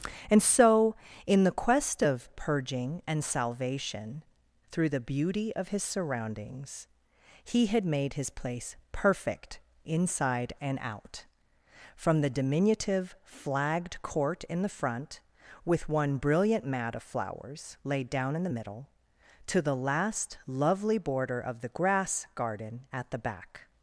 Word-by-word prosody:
And 215 0 +9
so, 220 -1 +8 0.3
in 195 +1 +7
the 180 - +5
quest 250 - +2
of 130 -4 +1
purging 140 +2 -3
and 155 -1 -1
salvation 125 +1 -3 0.5
through 165 -2 +1
the 140 -2 -1
beauty 175 - -2
of 190 - -4
his 200 -1 -2
surroundings, 130 - -5 0.6
he 240 -1 +3
had 225 -1 +2
made 140 -4 -1
his 140 -4 -3
place 120 -3 -8 0.2
perfect - - 0 0.2
inside 140 -7 0
and 135 -2 -3
out, 110 -6 -9 0.7
from 160 -2 +3
the 145 - +2
diminutive 185 - +1
flagged 150 +6 -3
court 155 +3 -2
in 170 +2 -3
the 205 - -3
front 125 +6 -5 0.5
(with 170 -2 0
one 150 -2 +1
brilliant 185 - +3
mat 125 -4 -3
of - - -9
flowers 145 +5 -8
laid 135 -3 -2
down 135 +2 -1
in 165 - -2
the 185 - -2
middle) 115 - -7 0.6
to 185 - +3
the 145 -4 0
last 155 +12 -1
lovely 190 +12 +2
border 130 - -2
of 120 -1 -7
the 125 - -7
grass 190 +3 +1
garden 115 +2 -6
at 125 -1 -7
the 130 - -5
back. - - -9
145 Hz, 140 wpm, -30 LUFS, 130-185 Hz, 0.7 s, And